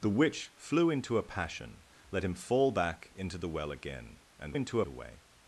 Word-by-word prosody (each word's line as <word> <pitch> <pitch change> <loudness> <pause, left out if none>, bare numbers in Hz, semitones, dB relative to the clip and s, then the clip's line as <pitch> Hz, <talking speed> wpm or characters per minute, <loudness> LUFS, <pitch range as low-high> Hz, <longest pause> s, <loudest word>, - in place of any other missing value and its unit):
The 105 - +3
Witch 145 +9 +3
flew 160 +4 +4
into 140 -6 +2
a - - 0
passion, - - -6 0.3
let 95 -1 -1
him 90 -2 0
fall 130 +8 +4
back 85 -1 0
into 95 -2 -6
the 90 -1 -5
well 75 -2 -3
again, 70 -3 -10 0.2
and - - -10
into - - +1
away. 65 -3 -13
95 Hz, 185 wpm, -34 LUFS, 85-135 Hz, 0.3 s, flew